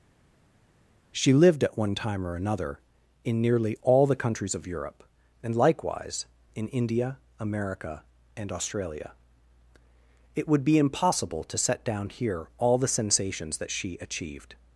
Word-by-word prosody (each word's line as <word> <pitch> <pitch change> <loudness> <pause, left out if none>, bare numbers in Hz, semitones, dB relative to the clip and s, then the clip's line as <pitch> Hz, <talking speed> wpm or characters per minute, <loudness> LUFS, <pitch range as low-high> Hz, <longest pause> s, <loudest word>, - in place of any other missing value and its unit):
She 135 - +5
lived 155 0 +8
at - - 0
one 105 -2 0
time 100 -3 -4
or 85 - -5
another 90 -6 -4 0.4
in 115 -1 0
nearly 115 -2 +2
all 130 +2 +7
the 135 - +3
countries 105 -6 -2
of 90 - -10
Europe, 90 -2 -9 0.4
and 115 - -3
likewise 150 - +1 0.3
in 110 -1 -6
India, 125 +1 -1 0.2
America, 95 -8 -6 0.3
and 100 - -8
Australia. 90 -3 -5 1.3
It - - -2
would 150 -3 +3
be 155 +3 +6
impossible 145 - +1
to 120 - -10
set 125 +2 +2
down 100 -4 -4
here 95 -7 -4
all 120 +1 +4
the 135 +1 0
sensations 95 -9 +1
that - - -7
she - - -4
achieved. 70 -3 -9
110 Hz, 140 wpm, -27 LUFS, 95-125 Hz, 1.3 s, lived